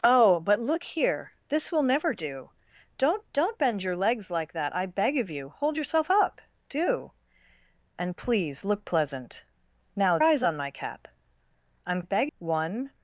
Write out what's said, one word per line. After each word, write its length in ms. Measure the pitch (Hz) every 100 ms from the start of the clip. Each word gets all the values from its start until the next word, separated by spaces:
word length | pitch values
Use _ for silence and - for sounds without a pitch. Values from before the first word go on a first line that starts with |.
Oh, 360 | 240 254 220 170
but 200 | 170 208
look 220 | 240 330
here, 500 | - 320 240 147 - _ _
this 220 | 302 -
will 120 | 320
never 300 | 262 277 330
do! 360 | - 151 135 - _ _ - _ -
Don't 280 | 269 415 _
don't 260 | 277 359 453
bend 260 | 269 208
your 120 | 185 180
legs 340 | 202 240 190
like 220 | 170 160
that, 200 | 165 147
I 120 | 180 190
beg 320 | 175 220 294
of 120 | 190
you. 200 | 147 139
Hold 280 | - 294 302
yourself 320 | 294 320 311
up, 320 | 403 - - _ _ _
do! 440 | 285 349 151 131 _ _ _ _ _ _ _ _ -
And 180 | 180 175
please 480 | - 226 160 135
look 200 | 196 202
pleasant. 600 | - 165 151 131 123 - - _ _ _ _
Now 240 | - 190 170
eyes 220 | 320 294
on 140 | 180 151
my 140 | 143
cap.... 360 | - 127 - - _ _ _ _ _ _ _
I'm 180 | - 180
beg: 320 | 175 196 285 _
one 540 | 165 160 160 214 277 _